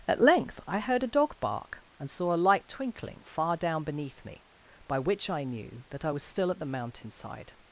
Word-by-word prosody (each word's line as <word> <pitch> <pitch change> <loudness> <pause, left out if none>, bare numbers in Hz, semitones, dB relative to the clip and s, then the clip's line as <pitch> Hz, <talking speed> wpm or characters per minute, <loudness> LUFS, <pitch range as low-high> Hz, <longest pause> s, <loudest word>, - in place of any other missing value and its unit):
At - - +2
length - - +6
I 200 - -1
heard 250 +3 +1
a - - 0
dog 290 +5 +2
bark, - - -5 0.2
and 140 - -9
saw 175 +3 +1
a - - +2
light 195 +3 +4
twinkling 260 -4 -8
far 165 +2 -1
down 165 -2 -2
beneath 145 -3 -7
me, - - -16 0.4
by 135 - 0
which 200 +8 0
I 145 -2 -2
knew 120 -1 -9
that 140 +2 -8
I 155 - +1
was 145 -1 -1
still 185 +2 +5
at 180 - -4
the 155 - -6
mountain 120 -4 -7
side. - - -7
160 Hz, 220 wpm, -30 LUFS, 140-195 Hz, 0.4 s, length